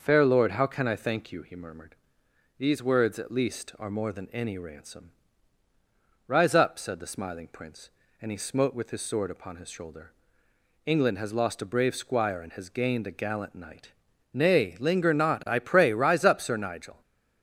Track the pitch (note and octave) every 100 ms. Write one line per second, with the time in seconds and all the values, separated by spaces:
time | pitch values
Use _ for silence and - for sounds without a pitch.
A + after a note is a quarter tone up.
0 | - D3+ C#3 B2+ A2 G#2 C3+ - B2 G#2+
1 | A#2 A2 - F2 D2+ F2+ E2+ D#2+ D#2+ _
2 | _ _ _ _ _ _ C3+ C#3+ B2 B2+
3 | A2+ G2+ E2+ B2 A#2+ - - - G#2+ G#2
4 | A2 G2 F#2 A#2 A#2 F#2+ E2+ D2 - E2
5 | F2 _ _ _ _ _ _ _ _ _
6 | _ _ - C#3 E3+ E3 C3 - - F2
7 | - - F#2+ E2+ E2 - D#2+ - - _
8 | _ _ A2+ G2+ - C3+ C3+ A#2+ A2+ A2
9 | - A2 F#2+ E2+ F#2+ F2 E2+ - E2 D#2+
10 | D#2+ _ _ _ _ _ _ _ - D#3
11 | B2+ F#2+ G#2+ A2+ A#2 - G2 A#2+ B2+ A#2+
12 | - B2 G#2+ F2+ E2 - F2+ - B2+ B2
13 | G2 E2+ G#2 G#2+ G2 F#2 E2 - - _
14 | _ _ _ B2 E3+ F3 F#2+ E2+ C#3 F#3
15 | E3+ D3 D#3 C3 - A#2+ - F#3 D3 G#2+
16 | C#3+ F3 F#3+ - - A2+ G2 E2+ - -
17 | _ _ _ _